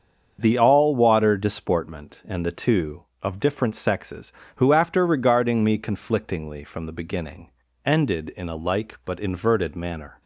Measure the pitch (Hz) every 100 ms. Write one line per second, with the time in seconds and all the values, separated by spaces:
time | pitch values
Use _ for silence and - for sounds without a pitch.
0 | _ _ _ - 113 120 120 143 151 131
1 | 117 110 107 101 104 - - 87 80 78
2 | 76 - - 92 85 - - 104 78 73
3 | _ _ 101 98 143 - 117 110 - 95
4 | - 73 - - - - 131 151 170 185
5 | 175 151 123 120 120 117 107 107 - 101
6 | - 113 - 85 78 76 73 - 80 80
7 | 82 92 78 73 85 _ _ _ - 160
8 | 135 82 78 - 87 80 85 98 110 -
9 | - 90 101 87 113 110 82 76 87 82
10 | 71 -